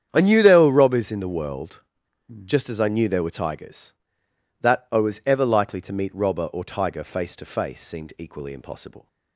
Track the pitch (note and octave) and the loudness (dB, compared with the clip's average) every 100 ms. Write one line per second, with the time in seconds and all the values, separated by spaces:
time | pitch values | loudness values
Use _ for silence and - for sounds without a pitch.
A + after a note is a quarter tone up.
0 | _ D3+ F#3+ A3 G3+ F3 D#3 C3+ C3+ B2 | _ 2 4 6 8 8 8 6 4 2
1 | A2 G#2+ F#2 F2 D2 C2+ E2 - _ _ | -2 -6 -4 -4 -6 -8 -12 -16 _ _
2 | _ _ _ A2 F#2 C#3+ C3 G#2+ G#2+ G#2+ | _ _ _ -20 -2 -2 -2 -2 0 2
3 | A2 F#2 E2 - E2 D2+ - - - _ | 0 0 -4 -4 -6 -6 -14 -16 -18 _
4 | _ _ _ _ _ _ A#2+ B2 _ A2+ | _ _ _ _ _ _ 0 0 _ 0
5 | G#2+ G2+ - C3+ B2+ A2 G2+ F#2+ G2 G2 | 0 -2 0 0 2 2 0 -8 -8 -6
6 | G2 F#2+ G2 F2 E2 F2 F#2 - F#2 D2+ | -6 -2 -2 -2 -6 -8 -10 -4 -4 -4
7 | D#2 F#2 F2 - - - D#2+ B1+ - E2 | -8 -6 -6 -10 -8 -6 -6 -8 -12 -12
8 | D#2 - D#2+ D2+ C#2 C2+ C2+ - - - | -12 -14 -14 -12 -12 -12 -14 -14 -14 -20
9 | _ _ _ | _ _ _